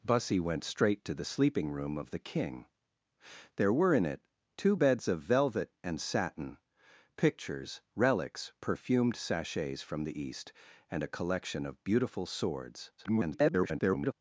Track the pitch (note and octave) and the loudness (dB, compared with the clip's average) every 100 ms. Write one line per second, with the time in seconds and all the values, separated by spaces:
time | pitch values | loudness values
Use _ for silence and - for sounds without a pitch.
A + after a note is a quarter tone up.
0 | - A#2+ - G2 E2+ D#2+ - - G#2+ G#2 | 2 0 2 0 2 -2 -4 0 2 2
1 | - D2 - - C#3+ G#2+ D2+ C#2+ C#2+ D2 | -4 -6 -6 0 2 2 -2 -4 -4 -4
2 | C2 - - E3 E2+ B1+ - _ _ _ | -6 -10 -6 -4 -4 -8 -16 _ _ _
3 | _ _ - - - - G2+ B2 F#3 C#3 | _ _ -20 -20 -14 0 2 4 6 4
4 | D#2+ C#2 _ _ _ - G3 G3+ C#3+ B2 | 4 -2 _ _ _ 0 2 6 4 4
5 | - E2+ D2+ B2+ C#3 G#2 - _ F#2 D#2 | 2 -2 4 4 4 0 -4 _ -6 -4
6 | - A#2 F2 - C2+ A#1+ _ _ _ - | -2 -2 -2 -4 -10 -10 _ _ _ -20
7 | _ - D#3 - - C#2+ C2+ - _ - | _ 0 0 0 -8 -8 -8 -14 _ 0
8 | B2+ A2 C2 - - _ - E2+ - B2 | 2 2 -2 -10 -14 _ -4 -4 2 2
9 | A#2+ A2 - F2 D2+ F2+ D2 C#2 - D2+ | 2 0 -2 -4 -2 -4 -4 -6 -6 -6
10 | D2+ D2 C2+ - - _ - - _ E2+ | -4 -6 -8 -10 -16 _ -20 -20 _ -6
11 | D2 - F2 F#2 - D#2 C#2+ C#2 - A2+ | -6 -4 -2 -2 -4 -6 -6 -8 0 0
12 | B2 - F2+ - G2 C#2 B1 - - _ | 0 -4 -8 -4 -4 -4 -10 -14 -20 _
13 | - A2 E2 C#2+ G2 F#2 F#2 D#2+ G2 E2 | 0 0 0 2 2 2 0 2 2 2
14 | B2+ - | -2 -4